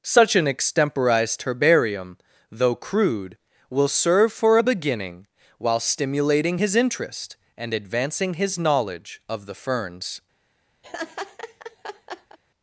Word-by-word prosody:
Such 230 -3 +5
an 170 -6 +4
extemporized 125 -5 +1
herbarium, 115 - +2 0.3
though 120 +2 +1
crude, 115 - -2 0.3
will 140 +2 +1
serve 180 +9 +4
for 225 0 +4
a 230 - +6
beginning, 120 - -3 0.3
while 115 0 0
stimulating 145 +6 0
his 210 +2 0
interest, 240 0 -2 0.2
and 115 0 -8
advancing 125 - -3
his 190 +1 -3
knowledge 130 - -2
of 110 -3 -7
the 100 -1 -12
ferns. 100 -8 -6
135 Hz, 105 wpm, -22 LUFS, 115-175 Hz, 0.3 s, a